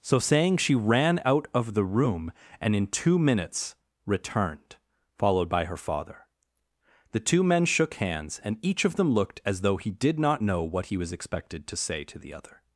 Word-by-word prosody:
So 135 - +2
saying 155 - +4
she 145 -4 +3
ran 130 +9 +3
out 145 +4 +3
of 115 -3 -1
the 105 -1 +2
room, 95 - 0 0.3
and 110 -2 +1
in 100 -1 0
two 170 - +2
minutes 125 - 0 0.3
returned, - - -3 0.4
followed 95 -4 +2
by 85 0 0
her 90 0 -8
father. - - -7 0.8
The 110 - -1
two 170 +10 +3
men 175 -1 +4
shook 160 -2 +2
hands, 80 -6 -4
and 105 +1 -4
each 190 +1 0
of 195 - +1
them 190 -8 +3
looked 105 -5 -1
as 95 -2 -2
though 100 -1 +2
he 105 - -6
did 140 - 0
not 150 -5 +2
know 95 -5 0
what 90 +3 -4
he 95 - -4
was 85 -1 -5
expected 85 - -9
to - - -9
say - - -2
to - - -16
the - - -15
other. - - -18
110 Hz, 200 wpm, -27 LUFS, 95-155 Hz, 0.8 s, saying